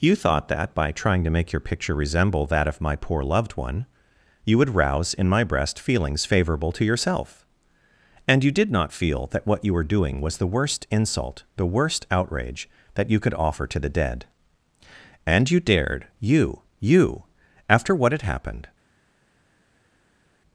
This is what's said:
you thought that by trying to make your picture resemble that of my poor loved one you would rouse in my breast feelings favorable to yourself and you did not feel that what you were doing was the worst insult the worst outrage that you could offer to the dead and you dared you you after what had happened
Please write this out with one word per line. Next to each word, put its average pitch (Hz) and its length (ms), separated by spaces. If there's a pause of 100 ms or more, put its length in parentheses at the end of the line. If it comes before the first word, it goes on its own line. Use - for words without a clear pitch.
you 175 140
thought 78 320
that 76 280
by 76 180
trying 90 340
to 80 40
make 85 220
your 76 80
picture - 340
resemble 76 520
that 76 220
of 76 120
my 76 160
poor 78 260
loved 92 300
one 69 340 (600)
you 113 120
would 135 160
rouse 76 380
in 92 160
my 107 160
breast 73 340
feelings 78 460
favorable 82 480
to 113 140
yourself - 580 (840)
and 135 160
you 139 80
did 202 220
not 87 220
feel 69 380
that - 140
what 104 160
you 101 120
were 85 100
doing 76 380
was 78 160
the 95 80
worst 123 440
insult 107 540 (140)
the 95 80
worst 131 440
outrage 69 600 (240)
that 104 160
you 107 100
could - 140
offer 78 320
to 73 140
the 69 100
dead 65 340 (1040)
and 104 240
you 175 100
dared 82 460 (120)
you 117 420 (200)
you 135 440 (440)
after 120 260
what 127 180
had 151 100
happened 62 480 (1800)